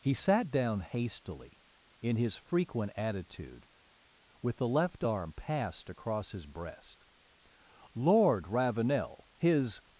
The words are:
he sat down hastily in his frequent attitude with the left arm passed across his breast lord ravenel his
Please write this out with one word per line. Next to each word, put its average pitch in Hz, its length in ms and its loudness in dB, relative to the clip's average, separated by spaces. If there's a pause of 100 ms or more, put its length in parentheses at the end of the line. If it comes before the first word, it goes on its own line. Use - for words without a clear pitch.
he 139 140 2
sat 196 340 2
down 120 320 2
hastily 98 800 -6 (400)
in 117 140 2
his 113 200 0
frequent 123 600 -2
attitude 90 720 -6 (720)
with 123 180 -4
the 123 100 0
left 156 340 0
arm 95 300 -2
passed - 580 -6
across 107 400 -6
his 85 160 -10
breast 78 580 -12 (920)
lord 139 500 4
ravenel 117 920 0
his 147 460 2 (180)